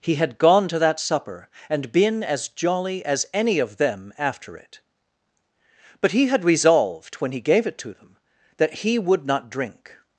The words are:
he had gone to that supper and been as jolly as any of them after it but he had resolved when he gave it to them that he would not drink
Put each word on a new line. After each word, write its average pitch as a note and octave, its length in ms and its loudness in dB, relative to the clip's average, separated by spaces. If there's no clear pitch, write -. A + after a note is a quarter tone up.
he E3 140 0
had C#3+ 240 -2
gone F#3 300 6
to E3 100 -4
that D#3+ 200 2
supper G#2 480 -6
and C#3 220 -4
been G#3+ 320 2
as C#3+ 260 -4
jolly F#3 560 -4
as C#3+ 280 -4
any G#3 260 0
of A2 180 -4
them G2+ 400 -2
after B2+ 400 -6
it - 220 -20
but F#3+ 100 2
he B3+ 160 2
had B3 160 0
resolved D3 720 2
when C3 160 -4
he C3 80 -8
gave F#3+ 280 2
it - 120 -8
to G#2+ 140 -12
them - 240 -20
that - 180 0
he A3+ 220 -2
would F3+ 280 0
not C3+ 240 -2
drink A#2 440 -10